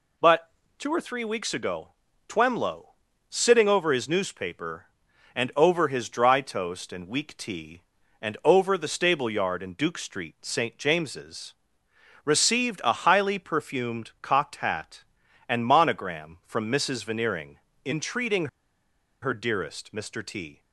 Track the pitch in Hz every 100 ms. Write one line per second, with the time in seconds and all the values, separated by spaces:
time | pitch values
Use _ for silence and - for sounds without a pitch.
0 | _ _ 160 165 - _ _ _ 285 330
1 | - 247 226 226 - 143 104 82 - _
2 | _ _ - 202 247 214 98 82 - _
3 | _ _ _ - - 233 202 202 160 127
4 | 120 175 190 - 90 82 85 82 _ _
5 | _ _ _ 123 123 - 170 175 151 131
6 | 107 - 123 135 147 104 87 90 - 92
7 | 87 127 151 - - 87 78 85 _ _
8 | _ _ 107 107 143 185 185 190 147 -
9 | 175 165 120 104 95 90 92 87 156 -
10 | - 98 82 _ - - 117 _ 143 170
11 | 139 78 76 82 - _ _ _ _ _
12 | - - 143 147 - 233 247 185 120 110
13 | 170 190 196 196 - 156 - 131 120 117
14 | 110 _ - 139 143 - 113 85 - -
15 | _ _ _ _ - 120 117 147 160 110
16 | 98 80 76 85 _ 120 110 139 - 127
17 | 107 110 117 87 71 - _ _ 139 151
18 | - 240 240 196 151 _ _ _ _ _
19 | _ _ 135 117 117 104 73 - - 104
20 | - 117 101 107 80 71 _